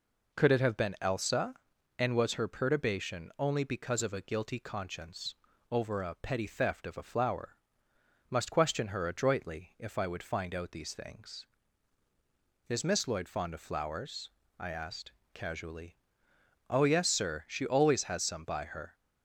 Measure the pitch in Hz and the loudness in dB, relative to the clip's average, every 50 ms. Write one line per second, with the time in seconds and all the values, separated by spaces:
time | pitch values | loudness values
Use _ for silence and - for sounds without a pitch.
0 | _ _ _ _ _ _ _ - 151 139 135 123 131 127 107 - 113 101 95 - | _ _ _ _ _ _ _ 4 6 6 6 6 4 2 2 2 0 -2 0 0
1 | - 95 95 95 - - 123 127 175 247 262 - _ _ _ _ _ _ _ - | 0 0 0 0 0 0 0 0 0 -2 -6 -14 _ _ _ _ _ _ _ 0
2 | 123 123 120 117 117 113 - - 117 101 - - 131 131 151 147 - 113 101 95 | 0 4 4 4 4 4 2 -2 -2 -2 0 0 2 2 2 2 2 0 0 0
3 | - - - 87 82 - - - 139 143 143 143 139 - 127 - - - 123 113 | -2 -6 -6 -8 -10 -10 -4 0 0 2 2 0 0 -2 -4 -6 -2 -2 0 0
4 | 113 101 101 98 - - 110 110 110 - 127 120 _ - - 104 95 90 - - | 0 -2 -4 -6 -4 -2 -2 -2 0 -2 -6 -8 _ -6 -6 -6 -6 -6 -8 -10
5 | 82 90 92 - - - - _ _ _ _ _ _ _ 120 120 113 110 104 98 | -10 -12 -12 -10 -10 -10 -12 _ _ _ _ _ _ _ 0 0 2 2 0 0
6 | 92 87 82 _ - - 135 120 107 95 - - 131 104 90 - - 90 - 87 | 0 -2 -6 _ -4 -4 -2 -2 -2 -6 0 0 2 2 2 -2 -8 -8 -8 -8
7 | - - - 117 123 120 98 - - - - _ _ _ _ _ _ _ _ _ | -12 -2 0 0 2 2 0 -2 -6 -12 -16 _ _ _ _ _ _ _ _ _
8 | _ _ _ _ _ _ 131 123 - - - 170 160 151 - - 120 98 98 101 | _ _ _ _ _ _ 0 0 0 2 4 4 4 4 2 -2 -4 -2 -2 -2
9 | 85 85 87 - - 131 139 117 - - 80 80 92 - _ _ 113 104 - 107 | -2 -2 -2 2 2 4 4 2 -2 -6 -10 -10 -12 -16 _ _ -12 -6 -2 -2
10 | 98 90 87 85 - - - 101 92 90 92 90 90 - - 85 76 - - - | -2 -2 -4 -6 -6 -4 -2 -2 -2 -2 -4 -6 -6 -6 -8 -10 -10 -8 -10 -10
11 | - - - - 110 - - - - _ _ _ _ _ _ _ _ _ _ _ | -12 -12 -14 -16 -16 -14 -14 -14 -16 _ _ _ _ _ _ _ _ _ _ _
12 | _ _ _ _ _ _ _ _ _ _ _ _ _ - 120 117 - 165 208 202 | _ _ _ _ _ _ _ _ _ _ _ _ _ -2 -2 0 2 2 2 2
13 | - 135 113 92 92 - - 107 90 87 85 - - - 82 76 76 76 78 85 | 0 0 -2 -2 -2 -4 -4 -4 -4 -4 -6 -10 -8 -6 -4 -4 -4 -4 -4 -6
14 | 127 156 - - - - _ _ _ _ _ - - 90 80 80 80 80 - - | -8 -8 -10 -12 -14 -14 _ _ _ _ _ -10 -8 -6 -4 -6 -6 -8 -10 -12
15 | - - _ _ _ _ _ - - 85 82 - - 80 80 82 85 87 _ _ | -14 -16 _ _ _ _ _ -8 -6 -6 -6 -6 -8 -10 -10 -10 -12 -14 _ _
16 | _ _ _ _ _ _ _ _ _ _ _ _ _ _ 123 131 147 143 151 170 | _ _ _ _ _ _ _ _ _ _ _ _ _ _ 4 6 6 6 6 4
17 | 180 - - - 104 85 76 - - - - - 135 - 127 135 151 151 135 - | 4 2 2 2 0 0 -2 -4 -8 -8 -6 -4 0 4 6 6 8 8 6 4
18 | - - 90 85 - - 90 80 80 - 82 76 76 - - 80 - - _ _ | 2 -2 -2 -2 -2 -4 -4 -6 -6 -4 -4 -4 -4 -6 -10 -12 -12 -12 _ _
19 | _ _ _ _ | _ _ _ _